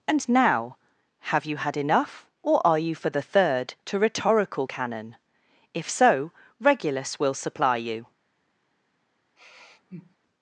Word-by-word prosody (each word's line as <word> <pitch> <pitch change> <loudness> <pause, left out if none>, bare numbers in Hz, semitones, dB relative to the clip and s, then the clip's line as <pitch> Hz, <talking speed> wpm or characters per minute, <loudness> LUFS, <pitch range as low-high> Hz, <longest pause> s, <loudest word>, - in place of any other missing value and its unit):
And 290 -3 0
now 185 - +3 0.4
have - - -1
you 150 -1 -5
had 145 0 -4
enough? 160 - 0 0.2
or 305 - +2
are 160 -2 +5
you 165 0 -3
for 160 - -3
the 145 -1 -3
third, 135 -8 +1
to 200 - -4
rhetorical 210 -7 +1
canon? 120 -4 -7 0.6
If 165 -2 -7
so, 170 - +4 0.3
Regulus 170 - +1
will 135 -2 0
supply 125 -2 -1
you. 115 0 -7
155 Hz, 120 wpm, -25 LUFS, 130-215 Hz, 0.6 s, are